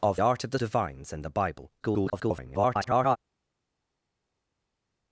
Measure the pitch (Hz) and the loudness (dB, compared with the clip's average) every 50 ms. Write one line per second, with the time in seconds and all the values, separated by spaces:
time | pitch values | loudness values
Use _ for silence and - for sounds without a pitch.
0 | - 104 95 90 101 120 127 120 - 117 135 127 120 107 - 120 101 78 67 67 | 2 2 2 4 4 4 2 0 -2 -4 -2 -2 -2 0 0 -2 -2 -2 -6 -12
1 | 69 - 82 76 73 80 - 107 98 87 76 - 67 - _ _ - 110 104 104 | -12 -10 -8 -8 -8 -4 -2 0 0 0 -2 -8 -16 -20 _ _ -2 0 2 2
2 | 95 - - 95 - 113 - - - - 65 - 117 127 120 104 98 120 113 123 | 2 0 -2 -2 -2 -2 -2 -2 -6 -8 -2 0 0 2 2 0 0 2 2 2
3 | 127 - - _ _ _ _ _ _ _ _ _ _ _ _ _ _ _ _ _ | 4 2 0 _ _ _ _ _ _ _ _ _ _ _ _ _ _ _ _ _
4 | _ _ _ _ _ _ _ _ _ _ _ _ _ _ _ _ _ _ _ _ | _ _ _ _ _ _ _ _ _ _ _ _ _ _ _ _ _ _ _ _
5 | _ _ | _ _